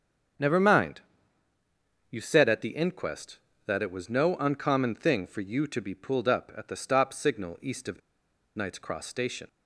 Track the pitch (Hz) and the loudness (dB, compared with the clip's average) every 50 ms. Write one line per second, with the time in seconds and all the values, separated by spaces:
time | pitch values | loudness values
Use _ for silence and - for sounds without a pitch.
0 | _ _ _ _ _ _ _ _ 139 143 156 185 196 208 196 143 92 73 69 - | _ _ _ _ _ _ _ _ 0 2 4 4 6 6 6 6 4 0 -8 -16
1 | _ _ _ _ _ _ _ _ _ _ _ _ _ _ _ _ _ _ _ _ | _ _ _ _ _ _ _ _ _ _ _ _ _ _ _ _ _ _ _ _
2 | _ _ - 113 104 - - 156 143 113 110 - - 113 101 143 165 180 175 - | _ _ -12 -10 -6 4 6 6 6 6 4 0 -2 -6 -4 -2 -2 -2 -4 -4
3 | - 82 73 - - - - _ _ _ _ _ _ - 101 98 107 92 87 95 | -6 -6 -6 -8 -12 -18 -18 _ _ _ _ _ _ -2 -2 -2 -2 -4 -6 -8
4 | 87 - 117 131 147 175 180 - 139 143 143 - - 151 139 135 131 120 104 - | -8 -2 0 2 2 2 0 0 0 -2 -2 0 2 2 2 2 2 0 -2 0
5 | - 165 139 101 87 - - 110 98 95 110 139 156 143 - 123 98 98 90 _ | 2 2 2 2 -2 -6 -6 -8 -6 -4 -2 -2 -2 -2 -4 -6 -6 -6 -10 _
6 | - - 135 131 101 123 120 92 - - - 110 - - - - - - 135 135 | -4 -2 -2 0 2 2 2 2 -2 -10 -16 -16 -10 -10 -10 -10 -2 2 2 2
7 | 131 - - - - 151 120 113 95 85 85 - - 135 120 - - - 92 - | 2 2 -2 0 0 0 0 0 -8 -8 -10 -8 -8 -8 -8 -6 -8 -10 -10 -10
8 | _ _ _ _ _ _ _ _ _ _ _ 107 101 92 - - - - 87 78 | _ _ _ _ _ _ _ _ _ _ _ -6 -6 -6 -6 -10 -8 -8 -8 -8
9 | - - - - 123 123 - - 80 - _ _ _ | -8 -10 -6 -4 -4 -4 -6 -8 -14 -16 _ _ _